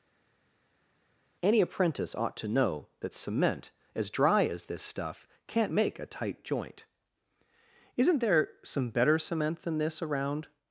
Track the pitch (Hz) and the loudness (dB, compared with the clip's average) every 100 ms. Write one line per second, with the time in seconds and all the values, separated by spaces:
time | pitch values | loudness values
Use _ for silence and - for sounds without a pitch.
0 | _ _ _ _ _ _ _ _ _ _ | _ _ _ _ _ _ _ _ _ _
1 | _ _ _ _ 190 226 175 - 175 - | _ _ _ _ 2 4 2 2 0 0
2 | 85 - 113 - 107 123 113 76 - _ | -4 -2 -4 -2 -2 2 2 0 -8 _
3 | 95 - - 113 170 78 - _ _ - | -8 -6 -4 0 0 0 -10 _ _ -6
4 | 101 - 147 208 127 87 - 87 - - | -4 2 2 4 0 -2 -8 -8 -6 -6
5 | 82 - _ _ - 226 214 160 214 - | -6 -8 _ _ -4 -2 0 0 0 -4
6 | 76 - 110 - - 135 85 - - _ | -12 -6 -6 -6 -4 -4 -4 -12 -20 _
7 | _ _ _ _ _ _ _ _ _ - | _ _ _ _ _ _ _ _ _ 0
8 | 269 294 220 165 - - - 143 123 117 | 2 4 4 4 2 -6 -6 -2 0 2
9 | 131 160 - 165 151 165 170 156 156 - | 4 4 0 -2 -2 -2 -4 -2 -2 -4
10 | 156 143 139 147 156 _ _ | -4 -2 -2 -4 -8 _ _